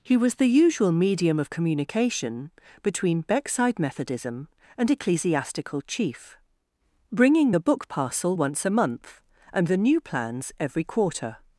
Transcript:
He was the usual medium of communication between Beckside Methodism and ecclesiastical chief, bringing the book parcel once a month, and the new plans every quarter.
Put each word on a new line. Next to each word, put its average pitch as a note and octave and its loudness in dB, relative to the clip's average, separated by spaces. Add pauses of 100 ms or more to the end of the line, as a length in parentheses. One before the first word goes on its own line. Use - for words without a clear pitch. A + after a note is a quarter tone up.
He B3+ 2
was A#3+ 2
the C4 2
usual B3+ 4
medium E3+ 2
of C#3+ -4
communication D#3 -2 (300)
between E3+ 0
Beckside B3 -2
Methodism C3 -6 (300)
and A#3+ 0
ecclesiastical D#3+ -2
chief, - -6 (760)
bringing C4+ 6
the F3 4
book - 0
parcel E3+ -4
once D3 -2
a F#3+ 0
month, F#3+ -2 (320)
and F3+ 0
the F#3 0
new C4+ 2
plans A#2+ -6
every D#3+ -4
quarter. D#3+ -4 (220)